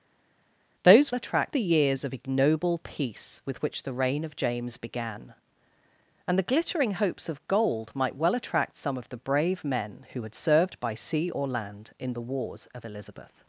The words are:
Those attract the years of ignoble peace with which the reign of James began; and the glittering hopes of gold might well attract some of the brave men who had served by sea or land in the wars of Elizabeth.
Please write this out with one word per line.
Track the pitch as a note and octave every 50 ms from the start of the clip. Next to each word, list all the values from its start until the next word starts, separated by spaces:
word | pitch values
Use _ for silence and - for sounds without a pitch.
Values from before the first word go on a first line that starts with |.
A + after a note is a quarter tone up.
| _ _ _ _ _ _ _ _ _ _ _ _ _ _ _ _ -
Those | F3 G3 C4+ D4 - -
attract | B3 - - - D#3 B2 -
the | - C4+
years | G#3+ F3 E3+ D#3 D3 C#3 C3+ C3+ -
of | C3
ignoble | C3+ A#2+ - C3+ C3+ C3+ C3+ D3+ D#3+ D#3 - F3 E3+ E3
peace | _ - - - C#3+ A#2+ - - - - - - _
with | C#3 B2+ -
which | - C#3+ - -
the | - C#3+
reign | B2 B2+ C3 B2+ C#3 D3 D#3+
of | D#3 -
James | - C#3+ A#2+ A#2+ A#2+ A#2+ B2 A#2
began; | - - A2+ - A#2+ A#2 A2+ G#2 A2 A#2+ A#2+ A#2+ _ _ _ _ _ _ _ _ _ _ _ _ _ _ _ _ _ _
and | - F3+
the | F#3 F3+ -
glittering | B3 D#4 E4+ - - E4 C4+ G#3+ G3
hopes | E3 G#3+ F#3 - - - -
of | D3+ - _
gold | - F#3+ G#3+ A3+ F3+ A#2+ A2 A2+ - -
might | C3+ C3 B2 -
well | C3+ D#3 F3 A3
attract | B3 - - - D#3 C3+ - -
some | - - D3+ C3
of | B2+ A#2 -
the | -
brave | A#2 _ C#3 C#3 D3 D#3+ F3+ F#3 -
men | - C#3+ C3 A#2 G#2 G#2+ - - - - -
who | B2+
had | A2 A2 -
served | - - D#3+ D3+ D#3 F3+ F3+ - _
by | - A#2 A2
sea | - - - - D3+ E3 F3+
or | - C#3+ C#3
land | C3+ B2+ A#2+ G#2 G2+ G#2 G2+ G#2+ - - -
in | C3 B2+ A#2+
the | A#2+
wars | A#2 A#2+ C3 C3+ A#2 F2+ F2 - - -
of | - B2 -
Elizabeth. | A2+ G#2 G#2 G2+ - - - - - _ _ _